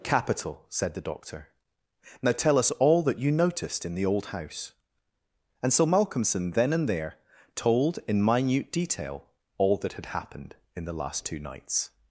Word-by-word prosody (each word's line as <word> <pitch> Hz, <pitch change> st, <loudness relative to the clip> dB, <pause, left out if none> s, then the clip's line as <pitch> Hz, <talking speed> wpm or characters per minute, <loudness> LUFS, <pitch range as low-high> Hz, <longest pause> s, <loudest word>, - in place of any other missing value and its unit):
"Capital," -, -, -1 dB
said -, -, -2 dB
the -, -, -8 dB
doctor. -, -, -10 dB, 0.7 s
"Now 125 Hz, -, +4 dB
tell 145 Hz, +4 st, +3 dB
us 125 Hz, -5 st, +5 dB
all 160 Hz, +6 st, +5 dB
that 135 Hz, -6 st, 0 dB
you 140 Hz, +3 st, +1 dB
noticed 175 Hz, -, 0 dB
in 85 Hz, 0 st, -6 dB
the 95 Hz, +2 st, -1 dB
old 100 Hz, +1 st, 0 dB
house," -, -, -8 dB, 0.9 s
and 130 Hz, -, +1 dB
so 165 Hz, +6 st, +7 dB
Malcolmson 125 Hz, -, +1 dB
then 120 Hz, -, +3 dB
and 160 Hz, -2 st, 0 dB
there 80 Hz, -6 st, -3 dB, 0.4 s
told 125 Hz, +8 st, +2 dB
in 105 Hz, -1 st, +2 dB
minute 130 Hz, +5 st, +2 dB
detail 120 Hz, -, -3 dB, 0.3 s
all 100 Hz, +1 st, +4 dB
that -, -, -5 dB
had -, -, -12 dB
happened 70 Hz, -, -9 dB, 0.2 s
in 85 Hz, -, -8 dB
the 85 Hz, -, -7 dB
last 70 Hz, -4 st, -5 dB
two 80 Hz, -, -5 dB
nights. 70 Hz, -2 st, -3 dB
120 Hz, 170 wpm, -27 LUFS, 90-150 Hz, 0.9 s, so